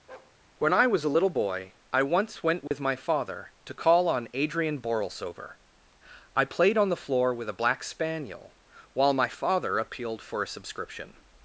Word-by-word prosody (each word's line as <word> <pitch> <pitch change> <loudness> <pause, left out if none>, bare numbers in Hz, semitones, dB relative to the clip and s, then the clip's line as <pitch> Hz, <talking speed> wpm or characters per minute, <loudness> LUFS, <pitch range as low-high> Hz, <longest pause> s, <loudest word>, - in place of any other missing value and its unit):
When - - +3
I 250 - +7
was 185 -10 +2
a 150 -2 0
little 180 +3 +3
boy 95 - -2 0.2
I 130 - +5
once 185 +10 0
went 165 +2 +2
with 145 -1 -4
my 135 -1 0
father 135 - -3
to - - -11
call 170 +1 +5
on 120 -5 -1
Adrian 150 0 -1
Borlsover. 115 -2 -5 0.8
I - - +6
played 190 +6 +3
on 205 -3 +4
the 175 - -2
floor 125 -2 +2
with 120 -1 -8
a - - -6
black 120 - +2
spaniel 160 -3 -6 0.4
while 140 +1 +4
my 130 - +2
father 185 -9 0
appealed 110 -1 -5
for - - -4
a - - -5
subscription. - - -10
145 Hz, 175 wpm, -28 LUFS, 125-170 Hz, 0.8 s, I